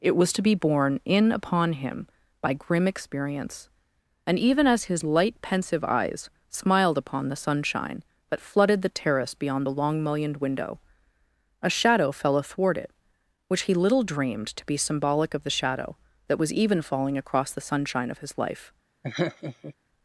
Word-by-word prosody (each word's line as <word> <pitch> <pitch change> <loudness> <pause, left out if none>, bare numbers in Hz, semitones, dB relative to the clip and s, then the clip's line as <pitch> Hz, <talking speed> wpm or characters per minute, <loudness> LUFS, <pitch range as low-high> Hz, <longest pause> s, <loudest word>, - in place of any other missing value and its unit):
It - - +3
was 175 -1 +4
to - - 0
be 215 0 +5
borne 145 -6 +2
in 205 +6 +5
upon 170 -6 0
him 135 -4 -7 0.3
by 135 - 0
grim 170 +5 +1
experience, 140 -6 -6 0.6
and 175 +2 +2
even 270 +5 +5
as 240 -5 +4
his 175 -3 -2
light 165 +8 +2
pensive 185 -4 -1
eyes - - -1 0.2
smiled 190 -5 +3
upon 135 0 -3
the 135 - -4
sunshine 145 0 -2 0.3
that - - -2
flooded 205 -1 +4
the 190 - 0
terrace 135 -8 -1
beyond 135 -1 -2
the 135 - -1
long 150 +2 -1
mullioned 150 -1 -2
window, 135 -2 -4 0.8
a 185 - +1
shadow 230 -6 +5
fell 140 0 +1
athwart 185 +5 0
it - - -9 0.6
which 185 -1 +1
he 195 - +1
little 200 +9 +4
dreamed 140 - -3
to - - -9
be 145 -1 -3
symbolic 150 +1 +1
of 150 - -3
the 140 - -6
shadow 130 -2 -1 0.3
that - - +1
was 160 -1 0
even 205 -6 +2
falling 135 -1 -2
across 135 0 -1
the - - -8
sunshine 140 -3 -2
of - - -13
his 145 -1 -12
life. - - -5
150 Hz, 170 wpm, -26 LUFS, 140-185 Hz, 0.8 s, be